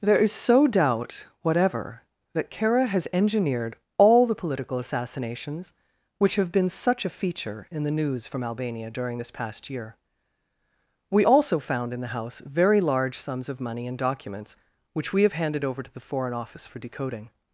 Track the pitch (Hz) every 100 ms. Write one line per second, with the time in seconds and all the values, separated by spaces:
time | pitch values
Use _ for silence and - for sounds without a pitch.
0 | 202 214 214 - - 240 294 196 143 113
1 | 120 - - _ 160 165 185 120 - 120
2 | _ _ _ 160 - - 220 240 254 190
3 | - 180 208 214 160 123 117 - _ -
4 | 208 233 240 220 170 135 127 127 123 131
5 | 120 - 117 120 - 156 185 _ _ _
6 | _ _ 196 - 180 190 185 - - 247
7 | 180 - 180 - 110 107 - 156 147 151
8 | 151 127 - 135 120 117 123 117 113 113
9 | 123 120 120 - 113 - - 131 113 _
10 | _ _ _ _ _ _ _ _ _ _
11 | _ 202 208 269 285 156 - 127 120 120
12 | 123 120 113 - 143 139 185 208 170 131
13 | 131 - - 127 127 127 123 117 123 127
14 | 131 135 - 101 104 - _ _ _ 160
15 | - 196 208 156 156 151 135 127 127 -
16 | - 139 127 120 113 151 - 123 120 -
17 | 135 113 117 _ _